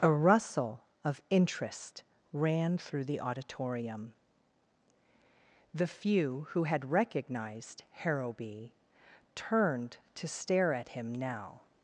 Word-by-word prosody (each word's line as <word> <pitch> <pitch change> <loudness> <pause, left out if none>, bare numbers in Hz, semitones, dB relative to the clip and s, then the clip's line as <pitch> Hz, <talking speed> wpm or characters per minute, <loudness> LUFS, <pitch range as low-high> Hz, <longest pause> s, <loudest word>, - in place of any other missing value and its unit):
A 165 - +9
rustle 155 - +5 0.2
of 145 -2 -1
interest 185 -3 +1 0.3
ran 160 +3 +2
through 145 -4 -4
the 145 +2 -3
auditorium. 120 -3 -5 1.6
The 180 +2 +2
few 170 -5 0
who 175 - +2
had 155 -5 0
recognized 130 - -1
Harrowby 120 - -4 0.6
turned 160 - +1 0.2
to 165 - -6
stare 185 +1 +2
at 120 -1 -5
him 120 -2 -7
now. 125 -6 -6
145 Hz, 100 wpm, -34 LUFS, 120-170 Hz, 1.6 s, A